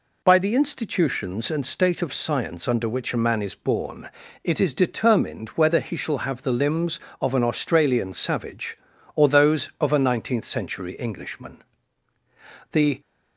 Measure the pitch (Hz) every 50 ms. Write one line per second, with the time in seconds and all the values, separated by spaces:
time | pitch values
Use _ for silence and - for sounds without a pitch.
0 | _ _ _ _ _ 190 180 185 180 202 220 262 294 - - - 233 - - -
1 | 170 135 - - - 90 92 107 117 - 160 147 127 - - - 185 180 170 -
2 | 175 147 - - - - 151 135 104 78 85 87 - 135 120 113 113 110 113 127
3 | 120 - - 117 113 117 117 107 104 95 - _ _ 135 117 98 78 73 76 78
4 | 78 - _ - - - - - _ - 160 - 202 160 127 - 185 - - -
5 | - 233 220 180 110 80 78 85 110 - - - 156 160 165 151 - - - 147
6 | - - 151 117 104 135 131 127 - 139 123 120 143 147 156 165 170 170 - -
7 | - - - _ 143 131 127 131 120 120 110 - - - 170 160 156 135 127 117
8 | 98 95 - - - - 156 120 - 69 - 101 - - - _ _ _ _ _
9 | _ - _ - 151 139 139 143 147 151 156 147 - - _ _ 156 131 147 143
10 | 135 131 123 113 - - 131 117 - - - 120 98 - - - 92 87 - -
11 | 127 117 - - - - - - 123 - - - - _ _ _ _ _ _ _
12 | _ _ _ _ _ _ _ _ - - - - - _ - 160 151 147 135 -
13 | _ _ _ _ _ _ _